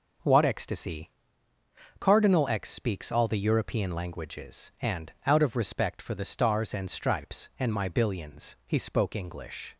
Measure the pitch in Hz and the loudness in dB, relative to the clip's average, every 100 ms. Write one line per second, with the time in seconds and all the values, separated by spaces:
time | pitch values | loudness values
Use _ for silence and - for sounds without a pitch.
0 | _ _ - 135 151 - - 98 - 78 | _ _ 4 4 4 -2 -4 -4 -4 -8
1 | 80 _ _ _ _ _ _ _ - _ | -10 _ _ _ _ _ _ _ -20 _
2 | - 214 202 180 135 110 - - 120 98 | 6 6 8 6 4 0 -2 -4 -2 -2
3 | - 117 113 107 101 110 - 117 95 85 | 0 2 2 2 2 2 2 -2 -2 -2
4 | 87 85 78 - 69 - - _ 117 87 | -4 -6 -8 -10 -10 -12 -12 _ -4 -4
5 | 80 - - 151 143 123 110 - 98 - | -8 -6 2 2 2 2 -2 0 -4 -4
6 | - 98 98 - 120 107 110 98 95 - | -8 -4 -4 0 2 2 -2 -4 -4 -4
7 | 131 87 76 - - _ 123 107 95 101 | -2 -2 -4 -8 -8 _ -2 0 0 0
8 | 110 92 76 62 - - _ 147 - 123 | 0 -2 -8 -10 -12 -12 _ -2 0 0
9 | 101 107 90 73 62 - - | 0 -2 -6 -10 -10 -12 -12